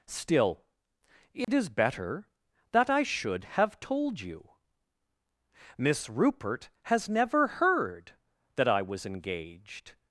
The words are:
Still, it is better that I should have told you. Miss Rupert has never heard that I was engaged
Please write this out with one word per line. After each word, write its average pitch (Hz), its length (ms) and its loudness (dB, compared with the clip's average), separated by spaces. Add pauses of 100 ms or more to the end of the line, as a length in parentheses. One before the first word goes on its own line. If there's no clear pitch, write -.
Still, 120 580 2 (680)
it 240 200 -2
is 247 160 2
better 113 580 -2 (440)
that 247 180 4
I 277 140 2
should 95 400 -4 (120)
have 208 240 2
told 269 420 -4
you. 82 280 -12 (1300)
Miss 139 320 0
Rupert 120 600 -2 (140)
has - 240 0
never 240 400 2
heard 117 680 0 (420)
that 127 120 2
I 101 140 4
was 95 240 -8
engaged 90 880 -10 (160)